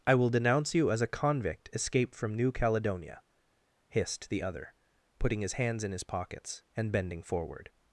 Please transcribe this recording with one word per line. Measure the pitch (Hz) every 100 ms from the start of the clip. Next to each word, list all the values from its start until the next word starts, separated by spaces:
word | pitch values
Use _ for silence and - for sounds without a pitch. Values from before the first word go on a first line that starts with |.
| -
'I |
will | 131 120
denounce | 120 120 135 151
you | 170 131
as | 113
a | 117
convict | - 147 147 95 76 -
escaped | 113 - 127 123
from | - 110
New | 110 127
Caledonia!' | - 117 110 110 92 80 - _ _ _ _ _ _ _
hissed | 113 92 - -
the | 101
other, | 92 85 - _ _ _ _ _
putting | 123 107
his | 95
hands | - 120 113
in | 104
his | 92
pockets, | - 92 90 - - - _ -
and | 110
bending | 104 90 85
forward. | - 90 80 69 - _ _